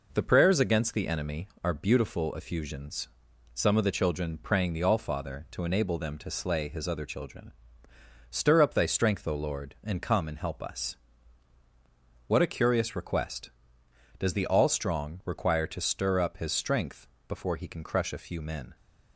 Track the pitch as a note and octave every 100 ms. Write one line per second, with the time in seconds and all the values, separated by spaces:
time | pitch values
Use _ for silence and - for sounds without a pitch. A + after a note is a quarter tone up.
0 | _ - - B2+ F3 E3 G#2+ A2 B2 A2
1 | - D#2+ D2 D2+ F#2+ _ F2 D#2 F#2+ A#2+
2 | A2 F2+ D#2+ - - E2+ D2 C#2+ D2 -
3 | - - _ - - - G#2+ G#2+ G2 -
4 | F#2 E2+ E2+ D#2 - G2 F2+ E2 F2+ A2
5 | - C#2+ C#2+ C#2 D#2+ - E2+ F#2+ F#2+ E2
6 | D2+ D2+ - - F#2 E2 D2 D#2+ D2+ D#2
7 | D2 D2+ C#2+ - - - - - - -
8 | - - - - - D#3+ D3 - E2+ -
9 | A2+ G2+ - D2 D2+ C#2+ C#2+ - G#2+ F#2
10 | - G#2+ D#2 D2+ F2 - - - - -
11 | _ _ - - _ - _ _ _ _
12 | _ - _ A2+ E3+ - B2 A#2+ G#2+ F#2
13 | - E2+ - - - _ _ _ _ _
14 | _ - F#2+ F#2 F#2 G2 D3 - G2+ D#2
15 | D2 F2 - E2+ F#2 E2 D#2+ - - -
16 | G2 F#2 F2 - D#2+ - - C3+ D2 -
17 | - _ _ G2 F#2 E2 F2 E2+ D#2+ F#2+
18 | F2 - - E2+ D2+ D#2 B1 - _ _
19 | _